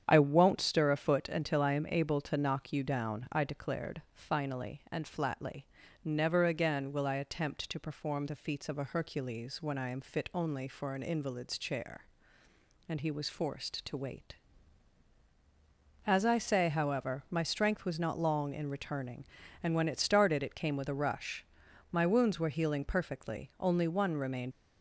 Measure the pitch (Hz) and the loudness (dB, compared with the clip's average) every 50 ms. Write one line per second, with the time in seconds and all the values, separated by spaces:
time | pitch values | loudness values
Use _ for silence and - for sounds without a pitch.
0 | _ - - 156 143 143 143 165 180 196 - - - - - 165 151 143 143 - | _ 8 8 8 8 8 8 8 8 8 6 2 -2 2 2 4 4 4 2 2
1 | - - 147 135 - - - 170 151 - 165 147 143 143 143 147 151 - - 170 | 2 2 2 2 0 -2 -4 -4 -2 0 2 2 2 2 2 0 0 0 0 0
2 | 160 147 151 143 - - - 143 143 139 135 139 _ - - 139 135 139 139 123 | 2 2 0 -2 0 -2 -2 0 2 0 0 -2 _ -4 -4 -2 0 0 -2 0
3 | 113 110 107 107 120 - - 156 147 139 147 _ - - 131 - - - - 156 | 0 -2 -4 -4 -6 -4 -2 -2 -2 -2 -4 _ -6 -6 -4 -4 -6 -8 -8 -10
4 | - _ _ - - - 160 147 139 135 131 127 123 104 - 143 - - - 165 | -14 _ _ -20 -4 -2 -2 -2 0 -2 -4 -4 -6 -8 -10 -12 -12 -8 -8 -8
5 | 151 - - - 147 127 - - - - - 139 - _ _ - - - - - | -6 -6 -4 -2 -2 -2 -2 -4 -8 -10 -8 -10 -16 _ _ -20 -20 -20 -20 -10
6 | - 160 151 151 156 160 165 180 175 170 165 156 165 160 147 139 139 135 143 147 | -6 -4 0 0 2 4 4 4 4 4 2 2 0 2 2 0 -2 -2 -2 -2
7 | 139 139 135 139 143 _ - - 165 143 - - - - - 151 - 156 147 - | 0 0 -2 -2 -4 _ -4 -4 -4 -4 -4 -6 -10 -10 -10 -8 -8 -8 -10 -6
8 | - 151 147 143 147 139 127 - - - 147 139 - - 143 147 139 - - 165 | -4 -4 -2 -2 -2 -4 -6 -6 -4 -6 -6 -4 -4 -6 -4 -4 -6 -2 -2 -4
9 | 160 - - 147 131 127 117 113 117 131 - - 160 151 143 139 127 123 123 135 | -4 -2 -4 -6 -4 -4 -6 -6 -8 -8 -10 -6 -4 -4 -2 -2 -2 -4 -4 -6
10 | - - - 156 - - - 180 170 160 143 131 131 135 - - 143 139 135 135 | -8 -4 -4 -4 -4 -2 -2 -2 -2 -2 -2 -4 -6 -8 -8 -6 -6 -6 -4 -4
11 | 131 - 170 156 139 139 123 123 127 - - - - - 147 120 - - - - | -4 -2 -2 -2 -2 -4 -6 -6 -8 -8 -8 -8 -4 -4 -4 -4 -4 -8 -12 -16
12 | - - _ _ _ _ - - _ - _ _ _ _ _ _ _ - 160 147 | -18 -20 _ _ _ _ -20 -20 _ -20 _ _ _ _ _ _ _ -6 -6 -2
13 | 139 160 143 147 147 - - - 170 147 - 135 - - - - - - - 131 | -2 -4 -4 -4 -6 -8 -4 -2 -2 -2 -2 -6 -10 -8 -10 -10 -10 -8 -8 -6
14 | 135 127 - - - _ - - _ _ - - - - - _ _ _ _ _ | -6 -8 -8 -12 -16 _ -20 -20 _ _ -20 -20 -20 -20 -20 _ _ _ _ _
15 | _ _ _ _ _ _ _ _ _ _ _ _ _ _ _ _ _ - _ - | _ _ _ _ _ _ _ _ _ _ _ _ _ _ _ _ _ -20 _ -6
16 | - 226 190 190 202 233 233 233 - - 214 190 175 165 147 160 151 143 143 135 | 0 2 4 4 6 4 2 2 2 2 4 4 4 4 2 2 2 2 0 0
17 | - 139 127 131 - _ 175 165 165 - - - 214 214 214 - - 185 165 160 | -2 -2 -4 -4 -6 _ -2 -2 -2 -2 0 2 2 2 2 0 -2 -4 -2 0
18 | 170 165 - - 165 160 151 151 147 143 139 - 151 143 139 139 - - 151 139 | -2 -2 0 0 2 2 2 2 0 -2 -4 -4 -4 -4 -6 -6 -6 -6 -4 -4
19 | 131 123 123 - 139 - - - - - - - - 170 165 165 160 160 127 - | -4 -6 -10 -12 -14 -18 -18 -20 -20 -20 -14 -6 -2 0 2 2 2 0 0 -2
20 | - - 208 208 208 185 156 139 135 - - - - 156 143 139 135 147 139 139 | 0 4 6 6 6 6 4 2 0 -4 -4 -2 -2 -2 0 -2 -2 -4 -2 0
21 | 147 135 107 - - - - - - _ - - - - - - - _ - 170 | 0 0 -2 -2 -8 -10 -10 -10 -14 _ -20 -20 -20 -20 -20 -20 -14 _ 0 2
22 | 175 175 208 247 247 220 180 160 165 160 123 165 160 151 147 143 139 - - 185 | 2 4 6 6 4 4 2 0 -2 -2 0 0 0 0 0 0 -2 0 0 -2
23 | 165 - 139 - - - 110 107 135 - _ _ - 185 175 175 170 165 165 196 | -2 -2 -10 -10 -6 -8 -8 -8 -8 -14 _ _ 0 2 2 4 2 2 2 0
24 | 202 185 160 147 135 131 131 127 123 127 - _ _ _ _ _ | 0 0 0 -2 -2 -2 -4 -4 -6 -6 -8 _ _ _ _ _